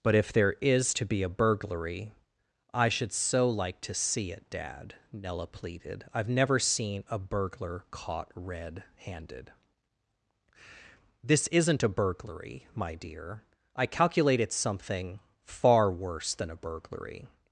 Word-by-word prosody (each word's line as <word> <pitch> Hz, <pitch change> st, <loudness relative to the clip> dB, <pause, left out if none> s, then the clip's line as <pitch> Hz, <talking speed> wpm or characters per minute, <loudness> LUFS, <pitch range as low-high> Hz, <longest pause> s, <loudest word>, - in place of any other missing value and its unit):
'But 110 Hz, -2 st, +5 dB
if 105 Hz, 0 st, +3 dB
there 100 Hz, -3 st, +5 dB
is 130 Hz, -2 st, +4 dB
to 125 Hz, -, -1 dB
be 100 Hz, -1 st, -1 dB
a 95 Hz, -, -2 dB
burglary 100 Hz, -1 st, -1 dB, 0.6 s
I -, -, +4 dB
should -, -, 0 dB
so 125 Hz, -1 st, +3 dB
like 90 Hz, -5 st, -4 dB
to -, -, -7 dB
see -, -, 0 dB
it, -, -, -14 dB
Dad,' -, -, -10 dB, 0.2 s
Nella 95 Hz, -5 st, -8 dB
pleaded. 85 Hz, 0 st, -12 dB
'I've 115 Hz, -1 st, -3 dB
never 130 Hz, +1 st, +4 dB
seen 105 Hz, -4 st, +1 dB
a 115 Hz, -, -4 dB
burglar 95 Hz, -3 st, -6 dB
caught -, -, -8 dB
red 90 Hz, 0 st, -11 dB
handed.' -, -, -14 dB, 1.7 s
'This 150 Hz, +3 st, +4 dB
isn't 170 Hz, -4 st, +4 dB
a 115 Hz, -, +5 dB
burglary, 95 Hz, -2 st, -5 dB
my 80 Hz, -, -5 dB
dear. 85 Hz, +6 st, -13 dB, 0.3 s
I -, -, +1 dB
calculate 165 Hz, -6 st, +4 dB
it's 115 Hz, -2 st, 0 dB
something 95 Hz, -2 st, -3 dB, 0.2 s
far 115 Hz, -5 st, +5 dB
worse 90 Hz, -3 st, -4 dB
than 80 Hz, -, -6 dB
a 80 Hz, -, -12 dB
burglary. 80 Hz, -1 st, -11 dB
100 Hz, 140 wpm, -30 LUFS, 90-120 Hz, 1.7 s, But